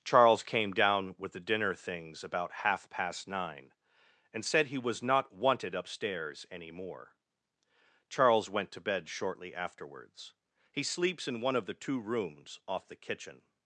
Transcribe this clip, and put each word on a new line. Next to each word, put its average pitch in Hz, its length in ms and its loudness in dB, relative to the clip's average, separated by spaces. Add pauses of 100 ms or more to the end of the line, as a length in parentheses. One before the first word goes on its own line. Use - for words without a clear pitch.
Charles 117 400 8
came 104 300 0
down 98 440 4
with 95 160 -8
the 95 60 -8
dinner 104 340 0
things 82 500 -8
about 87 280 -4
half - 380 -2
past - 380 -6
nine, 82 460 -6 (600)
and 110 100 -6
said 156 240 2
he 135 100 -6
was 120 260 -4
not 131 300 2
wanted 104 420 0
upstairs 87 760 -6
any 85 200 -12
more. 82 440 -12 (920)
Charles 113 400 6
went 98 220 -2
to - 100 -14
bed 92 260 -2
shortly 90 460 -6
afterwards 73 800 -10 (380)
he 139 120 -6
sleeps 175 440 -2
in 120 140 -4
one 131 140 0
of 113 100 0
the 98 80 -8
two 135 260 -4
rooms 98 680 -4
off 92 200 -4
the - 80 -16
kitchen. 78 460 -10 (240)